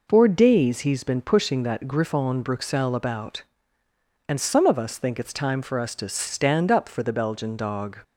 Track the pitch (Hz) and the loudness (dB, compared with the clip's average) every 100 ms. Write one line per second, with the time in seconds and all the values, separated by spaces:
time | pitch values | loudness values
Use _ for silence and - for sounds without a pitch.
0 | _ 214 233 175 240 226 123 - 143 135 | _ 6 6 6 6 8 4 0 -2 -2
1 | - 127 - 208 - 131 117 113 131 143 | -2 -4 2 2 2 -2 -2 -4 -4 -2
2 | 165 151 131 127 120 127 - 139 131 123 | -2 -2 -2 -2 -4 -6 -2 -2 -2 -2
3 | 123 113 107 - _ _ _ _ _ _ | -4 -6 -10 -14 _ _ _ _ _ _
4 | _ _ - 143 - 277 359 127 113 - | _ _ -6 -6 0 4 4 2 -4 -4
5 | 127 120 - - 139 135 - 127 120 - | -4 -4 -8 -4 -2 -2 -4 -4 -4 -8
6 | 98 - - - 143 156 180 233 - - | -8 -6 -8 0 2 2 2 2 0 -4
7 | 117 113 110 110 113 110 107 104 104 101 | -2 -2 -4 -4 -8 -4 -4 -4 -8 -12
8 | _ | _